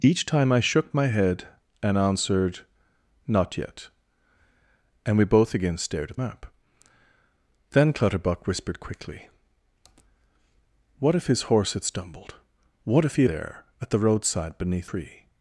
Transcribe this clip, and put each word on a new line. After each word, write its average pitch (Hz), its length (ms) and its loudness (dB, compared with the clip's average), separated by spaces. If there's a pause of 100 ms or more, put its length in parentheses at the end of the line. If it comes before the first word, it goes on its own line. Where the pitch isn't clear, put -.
Each 160 220 4
time 139 260 2
I 123 100 4
shook - 300 0
my 139 160 0
head, 98 400 0 (360)
and 101 120 0
answered: 98 680 0 (640)
"Not 98 280 0
yet," - 340 -10 (1160)
and 104 100 0
we 107 100 6
both 110 280 4
again 90 240 -2
stared 78 320 -6
at - 80 -12
map. 127 260 -8 (1300)
Then 147 240 4
Clutterbuck 90 520 -2
whispered - 340 -6
quickly: - 500 -16 (1700)
"What 151 180 2
if 175 100 -2
his - 220 0
horse 107 240 2
had 98 120 -6
stumbled? 87 500 -10 (500)
What 135 220 4
if 139 100 -2
he 139 80 4
there 80 400 -4 (140)
at - 120 -8
the 107 140 0
roadside 101 520 0
beneath 90 320 -4
tree?" - 400 -12 (160)